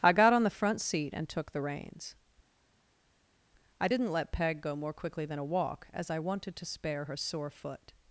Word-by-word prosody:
I 175 0 +11
got 220 +5 +10
on 240 -1 +7
the 210 - +5
front 205 +2 +1
seat 150 -6 0
and 160 0 -5
took 160 -2 -5
the 145 - -3
reins. 165 +6 -7 1.6
I - - +4
didn't 250 -4 +2
let 165 -3 -1
Peg 160 -2 0
go 150 -2 -3
more 150 +1 -4
quickly 160 0 -5
than 150 -1 -6
a 140 - -3
walk 175 +4 -1
as 175 -1 -6
I 160 - 0
wanted 190 +2 -4
to 175 - -9
spare 150 -3 -4
her 135 -2 -7
sore 145 0 -3
foot. - - -12
165 Hz, 205 wpm, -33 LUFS, 150-190 Hz, 1.6 s, I